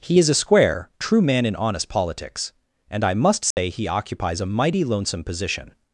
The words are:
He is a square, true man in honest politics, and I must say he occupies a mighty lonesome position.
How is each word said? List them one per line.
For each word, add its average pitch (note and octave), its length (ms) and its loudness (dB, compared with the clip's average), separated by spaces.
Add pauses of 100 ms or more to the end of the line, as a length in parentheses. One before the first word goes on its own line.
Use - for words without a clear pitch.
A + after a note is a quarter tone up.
He F3 180 4
is D#3 120 6
a D3 40 2
square, G#2 640 2
true A3+ 220 2
man C3 240 2
in A2 120 0
honest G2+ 340 -4
politics, E2+ 640 -4 (360)
and G#2+ 140 -2
I F#2 100 2
must D#3+ 300 2
say F#2 240 -2
he G2 180 -6
occupies F2+ 540 -4
a G2 60 -4
mighty C#3+ 360 0
lonesome G2+ 440 -2
position. F2+ 480 -6 (200)